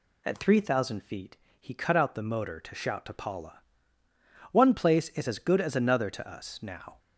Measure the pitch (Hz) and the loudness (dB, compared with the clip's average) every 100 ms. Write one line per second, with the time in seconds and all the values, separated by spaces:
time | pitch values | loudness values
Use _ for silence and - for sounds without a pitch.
0 | _ _ - - - 214 202 131 127 107 | _ _ -8 -2 4 4 4 -2 0 -6
1 | _ 101 92 - _ _ - - - 170 | _ -12 -12 -20 _ _ -14 -8 0 2
2 | 143 - 107 113 95 80 - - 123 104 | 2 -2 -4 -4 -4 -8 -12 -6 -6 -6
3 | - 98 - 95 80 - _ _ _ _ | -10 -10 -8 -8 -12 -20 _ _ _ _
4 | _ _ _ - - 220 262 233 170 160 | _ _ _ -20 0 6 6 6 4 4
5 | - - 131 101 - 185 165 127 123 127 | 2 -6 -6 -4 0 0 2 0 2 2
6 | 101 - 98 - - - 107 90 - - | 0 -6 -12 -12 -14 -14 -12 -12 -16 -20
7 | _ | _